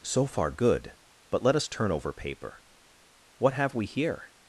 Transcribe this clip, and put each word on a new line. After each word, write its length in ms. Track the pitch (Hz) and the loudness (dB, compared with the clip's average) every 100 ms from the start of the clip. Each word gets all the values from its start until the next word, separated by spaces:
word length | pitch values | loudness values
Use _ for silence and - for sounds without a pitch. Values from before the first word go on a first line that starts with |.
So 220 | - 131 | 0 0
far 240 | 135 - 78 | 0 0 -2
good, 440 | 71 120 69 - - - - - | 2 2 2 -2 -18 -20 -20 -4
but 140 | - | 2
let 140 | 120 147 | 4 2
us 120 | - | 0
turn 240 | - 104 | -2 0
over 220 | 78 73 | 0 -2
paper. 480 | - 71 69 53 - - - - - - - - - | -6 -8 -8 -12 -14 -20 -20 -20 -20 -20 -20 -20 0
What 160 | 127 | 0
have 200 | 131 139 | 2 -2
we 100 | 127 | 0
here? 460 | 101 131 156 - - - | -2 -2 -2 -4 -12 -20